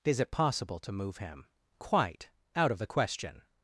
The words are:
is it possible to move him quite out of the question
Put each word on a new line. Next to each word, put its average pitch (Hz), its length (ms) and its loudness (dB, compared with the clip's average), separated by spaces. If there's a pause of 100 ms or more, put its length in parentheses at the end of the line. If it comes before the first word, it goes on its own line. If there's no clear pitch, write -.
is 139 160 2
it 127 120 2
possible 127 480 0
to - 120 -10
move 98 260 -4
him 78 280 -10 (320)
quite - 540 0 (240)
out 165 160 4
of 92 80 0
the 107 80 -4
question - 560 -2 (220)